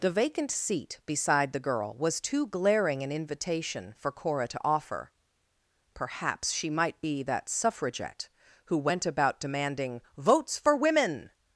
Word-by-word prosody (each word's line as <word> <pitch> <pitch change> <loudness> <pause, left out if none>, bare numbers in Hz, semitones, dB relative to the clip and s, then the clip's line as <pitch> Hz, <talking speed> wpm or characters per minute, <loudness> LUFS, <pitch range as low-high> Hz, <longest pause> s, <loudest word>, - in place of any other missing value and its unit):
The 185 - +4
vacant 275 - 0
seat 210 - -2
beside 145 -2 +3
the 140 - -2
girl 120 -6 -2
was 160 +6 0
too 285 - -1
glaring 185 -7 +3
an 135 - -5
invitation 155 - -4
for 140 - -4
Cora 140 -4 -2
to - - -7
offer. 155 0 -1 0.8
Perhaps - - -2
she 160 - -1
might 165 +1 +1
be 150 -3 -2
that - - -3
suffragette, 230 0 -2 0.4
who 170 -4 +1
went 165 +6 +1
about 150 -5 +2
demanding 140 -3 -3 0.2
"Votes 290 - +4
for 295 0 +5
women!" 310 +1 +3
155 Hz, 145 wpm, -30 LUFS, 140-185 Hz, 0.8 s, for